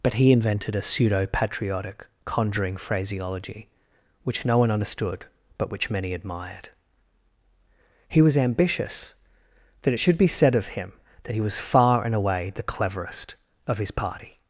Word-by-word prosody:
But 125 - +2
he 130 +3 +6
invented 110 -3 +1
a 100 - -1
pseudo 95 -3 +2
patriotic 100 -3 -4 0.2
conjuring 100 -4 -2
phraseology 95 +1 -6 0.5
which - - -3
no 120 -1 +3
one 120 -2 +4
understood 105 -2 -2 0.3
but - - -4
which - - -2
many 95 -2 -4
admired. 90 +1 -10 1.4
He 155 - +6
was 155 -2 +5
ambitious 135 +6 +1 0.7
that 135 - +2
it 120 - -1
should 175 -2 +5
be 190 - +6
said 140 -6 +6
of 110 - 0
him - - -9 0.3
that 120 - -7
he 110 - -2
was 105 -2 0
far 125 -2 +4
and 115 -1 -2
away 95 -3 -1
the - - -8
cleverest - - -4 0.3
of - - -1
his - - -3
party. - - -8
105 Hz, 155 wpm, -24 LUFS, 95-120 Hz, 1.4 s, he